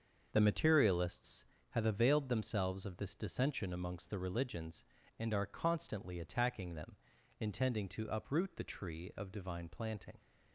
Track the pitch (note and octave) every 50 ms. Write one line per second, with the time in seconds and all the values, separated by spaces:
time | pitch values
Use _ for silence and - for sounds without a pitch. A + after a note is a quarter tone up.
0 | _ _ _ _ _ _ - G#2+ G#2 G#2 - - - D#3+ D#3+ D3+ B2 G2+ F2+ F2
1 | F2+ F2 - - - - - - - _ _ _ _ _ - A#2+ G#2+ A2 G2+ G2
2 | A#2 C3 D3 D3+ C#3 B2+ B2 A2 G#2 - - G#2 F#2+ F#2+ F#2 F#2+ F2+ G2+ F2 -
3 | - E2+ - _ G#2 F#2+ - - C3 D3 - - G2+ F2+ F2+ F2+ F2+ F2 F2+ E2+
4 | - - G#2+ F#2 F#2 F#2 F2+ A2+ C3+ A#2+ - E2+ D#2+ D#2+ - - - _ _ _
5 | _ - _ - A#2 A2+ G#2+ G2+ G2+ - - - - E3+ E3+ D#3+ - - - G2
6 | F#2+ F#2 F2 F2 D#2+ - - B2 A#2+ B2+ - - F#2 F2 E2+ D#2 D2+ - - _
7 | _ _ _ _ _ _ _ _ A2+ G#2+ G2 - C3 C3 A#2+ A2 G2+ F#2 - -
8 | A#2 - - A2 - - C#3 D#3+ G3 F#3 _ - F#2 - - - G2+ F2 D#2+ D#2+
9 | F2 - - - G2+ F#2+ G2 G#2 F2+ F#2 F2 E2+ F2 E2 - - A2+ A2 A2 G#2+
10 | - - - - _ _ _ _ _ _